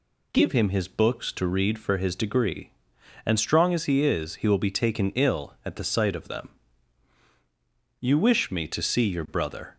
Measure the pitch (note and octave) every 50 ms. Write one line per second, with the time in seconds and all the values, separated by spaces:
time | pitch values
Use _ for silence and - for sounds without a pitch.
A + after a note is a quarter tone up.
0 | _ _ _ _ _ _ - - F#3 F3 - B2 G#2+ G2 G2 G2 F2 - _ -
1 | A2 A2+ - - - - - - F#2+ F2 F#2 F#2+ G2 G#2 A2 A2 - - G2 F2+
2 | F#2 F#2 F2 - A2+ G#2+ - B2+ A#2+ F#2 D#2 - - _ _ _ _ _ _ _
3 | _ - - - - - A2+ G#2+ - - - D#3+ F3 F3+ F3 E3 - - C#3 C3+
4 | D3 D3 G#2 E2 D#2 D#2+ - - - G#2+ G2+ F#2 G#2 G2 F#2+ - A#2+ A#2 G#2+ -
5 | G2 G2 - B2 C#3 C3+ F2+ D#2 C#3+ - - _ _ F#2+ - - F#2+ - - A#2
6 | A2 G#2 E2+ E2 - - - - - - _ _ _ _ _ _ _ _ _ _
7 | _ _ _ _ _ _ _ _ _ _ _ _ _ _ _ _ _ _ _ _
8 | - B2 C#3+ D3+ F#3 B3 A#3 - - - F#2 E2+ D#2+ D#2 - - E2 - - A#2+
9 | A#2+ G#2 F2+ E2+ D#2+ - - F2 D#2 D2 - G#1 - - -